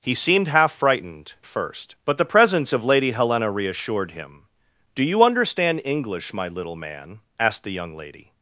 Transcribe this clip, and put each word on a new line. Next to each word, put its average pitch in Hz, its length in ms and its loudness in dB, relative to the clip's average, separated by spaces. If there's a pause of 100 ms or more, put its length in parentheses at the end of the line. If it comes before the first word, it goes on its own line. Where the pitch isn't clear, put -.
He 127 120 -2
seemed 185 320 2
half 156 240 4
frightened 90 720 -2
first, - 640 -8
but 143 120 -2
the 165 80 0
presence 190 460 4
of 117 140 0
Lady 135 260 4
Helena 117 400 0
reassured 98 600 -4
him. 71 320 -16 (500)
"Do 135 80 0
you 190 200 4
understand 196 600 2
English, 131 500 -4
my 92 140 -4
little 85 300 -8
man?" 78 420 -14 (180)
asked 113 280 0
the 101 80 -8
young 85 240 -8
lady. 73 340 -18 (100)